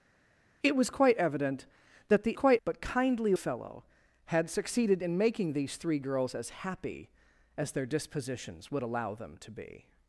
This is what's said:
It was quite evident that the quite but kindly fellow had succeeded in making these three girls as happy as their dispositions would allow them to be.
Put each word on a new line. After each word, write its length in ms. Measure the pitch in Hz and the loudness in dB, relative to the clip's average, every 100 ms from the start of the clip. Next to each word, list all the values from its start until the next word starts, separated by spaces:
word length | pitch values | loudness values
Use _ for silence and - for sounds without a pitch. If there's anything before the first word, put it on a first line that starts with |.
| _ _ _ _ _ _ | _ _ _ _ _ _
It 140 | 277 277 | 2 4
was 140 | 247 | 2
quite 260 | - 262 226 | 4 4 6
evident 500 | 170 143 139 135 - _ _ - _ | 2 2 0 -2 -8 _ _ -20 _
that 140 | 208 | 4
the 160 | 226 | 4
quite 260 | - 269 247 | 2 4 6
but 160 | - - | 2 -4
kindly 520 | - 247 262 240 220 185 | -4 0 2 2 2 2
fellow 480 | 160 120 101 117 _ _ _ _ - | 0 -6 -8 -14 _ _ _ _ 0
had 240 | 165 165 | 0 2
succeeded 520 | - - 240 226 185 | -4 -2 0 4 2
in 160 | 175 175 | 2 2
making 360 | 226 226 170 | 2 2 -2
these 220 | 143 139 - | -2 -4 -4
three 240 | 170 147 | -2 -2
girls 340 | 135 135 127 | 0 0 0
as 160 | 120 117 | -4 -10
happy 600 | - 190 180 117 73 - _ _ _ _ - | -10 -10 -8 -8 -10 -16 _ _ _ _ -8
as 140 | 147 | -4
their 140 | 147 127 | -4 -2
dispositions 840 | 151 - 151 123 123 - 82 - | -4 -4 -8 -6 -8 -10 -14 -6
would 120 | 139 | -6
allow 300 | 120 117 110 | -4 -4 -4
them 240 | 104 90 80 | -8 -12 -16
to 140 | - | -16
be. 380 | 104 57 - _ _ | -14 -14 -16 _ _